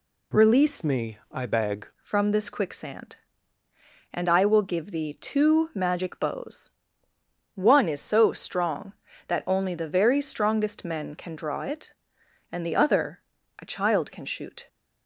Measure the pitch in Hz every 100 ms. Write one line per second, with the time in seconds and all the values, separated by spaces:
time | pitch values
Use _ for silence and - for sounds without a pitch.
0 | _ _ _ 208 220 254 294 - 151 131
1 | 113 107 _ 143 123 113 107 104 - _
2 | - 208 202 208 208 - 185 - 143 -
3 | - - _ _ _ _ _ _ _ _
4 | _ - 175 175 202 214 196 170 180 165
5 | 156 147 - 277 302 311 320 190 185 180
6 | 185 - 151 - - - - _ _ _
7 | _ _ _ _ _ - 190 285 185 143
8 | - 214 214 - - 180 175 147 190 -
9 | _ - - 170 - 190 190 165 160 180
10 | 220 285 269 - 208 220 208 - 170 160
11 | 147 156 175 160 156 139 165 311 - _
12 | _ _ _ _ _ 175 170 165 294 185
13 | - 175 _ _ _ - - - 202 202
14 | 147 - 135 - 143 - - _ _ _